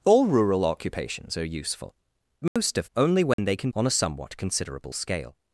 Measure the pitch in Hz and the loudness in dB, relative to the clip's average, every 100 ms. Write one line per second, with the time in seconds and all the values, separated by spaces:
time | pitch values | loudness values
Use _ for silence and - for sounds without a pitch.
0 | - 233 254 127 104 95 85 80 - - | 8 6 6 4 4 4 2 0 -6 -6
1 | 65 - - 82 82 80 73 - - _ | -8 -10 -8 -6 -4 -6 -6 -8 -10 _
2 | _ _ _ _ - 233 - - - 117 | _ _ _ _ -4 -2 -2 -4 -4 0
3 | 147 185 160 120 98 98 131 107 127 - | 2 2 2 0 0 0 -2 -2 0 0
4 | 87 69 67 - 95 - 76 67 71 - | -2 -6 -12 -8 -6 -4 -6 -10 -10 -10
5 | - 90 62 _ _ | -6 -6 -8 _ _